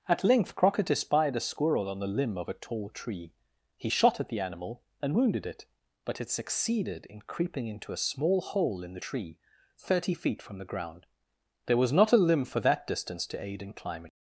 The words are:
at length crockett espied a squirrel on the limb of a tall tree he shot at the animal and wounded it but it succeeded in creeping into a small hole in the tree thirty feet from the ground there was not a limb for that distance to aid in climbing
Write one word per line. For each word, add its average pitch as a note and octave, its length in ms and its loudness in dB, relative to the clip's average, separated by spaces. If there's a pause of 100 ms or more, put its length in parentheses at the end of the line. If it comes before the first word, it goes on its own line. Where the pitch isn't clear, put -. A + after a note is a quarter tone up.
at F3 160 2
length A#3 320 4
crockett - 340 4
espied D3 460 2
a A#2 40 0
squirrel A2+ 480 0
on G2 120 -4
the G2 80 0
limb G#2+ 300 0
of F2+ 120 -4
a F#2+ 60 -4
tall G#2+ 340 -6
tree F2 440 -8 (440)
he - 120 -4
shot - 320 4
at - 100 -4
the G#2+ 100 -2
animal F2+ 420 -6 (200)
and D3 160 0
wounded F#3+ 300 2
it F2 200 -8 (400)
but - 160 -4
it A#2 80 -6
succeeded - 800 -4
in G#2+ 120 -14
creeping C3 480 -4
into G#2 240 -8
a - 60 -4
small F3 420 0
hole G#2+ 420 -2
in F2+ 120 -10
the F#2 80 -8
tree F2+ 400 -6 (400)
thirty F3+ 340 0
feet C#3 300 -2
from G2 160 -10
the F#2+ 60 -8
ground F2 420 -8 (580)
there A#2+ 140 2
was B2 120 4
not F#3+ 220 6
a A#3 60 8
limb E3 260 4
for - 160 -2
that C3+ 260 2
distance - 400 -6
to - 160 -8
aid G2+ 200 -8
in G2 100 -10
climbing E2 380 -10 (220)